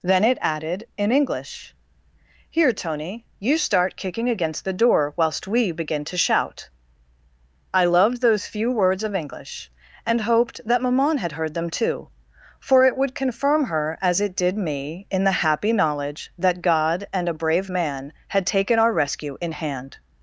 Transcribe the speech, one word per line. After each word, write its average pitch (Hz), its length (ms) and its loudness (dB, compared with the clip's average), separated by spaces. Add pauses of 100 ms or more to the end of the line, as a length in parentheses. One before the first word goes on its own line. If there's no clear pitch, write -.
Then 185 200 4
it 247 180 2
added 160 460 -4 (100)
in 208 140 0
English. 180 640 -2 (760)
"Here, 311 240 2
Tony, 165 540 -6 (100)
you 240 220 0
start 185 360 0
kicking 226 340 -4
against 175 360 -2
the 190 80 -2
door 185 420 2
whilst - 320 0
we 214 240 0
begin 156 340 -4
to 180 120 -6
shout!" - 520 -2 (1000)
I 185 140 2
loved 190 340 4
those 226 280 2
few 220 240 -2
words 190 320 0
of 208 100 -4
English, - 580 -8 (320)
and 233 180 0
hoped 233 440 2
that 240 160 2
maman 254 380 0
had 180 140 -4
heard 156 200 -4
them 165 160 -4
too, 160 400 -4 (500)
for 262 240 4
it 254 140 4
would 262 160 0
confirm 277 520 0
her 156 360 -2
as 180 180 0
it 196 160 -2
did 185 220 0
me 160 540 -4
in 190 120 2
the 190 220 2
happy 160 260 2
knowledge 147 640 -2
that 180 280 0
God 165 500 2
and 175 160 0
a 160 140 -4
brave 175 260 2
man 147 460 -4 (160)
had 190 180 0
taken 202 320 2
our 226 140 2
rescue 147 480 -2
in 170 100 -2
hand. 139 460 -6 (260)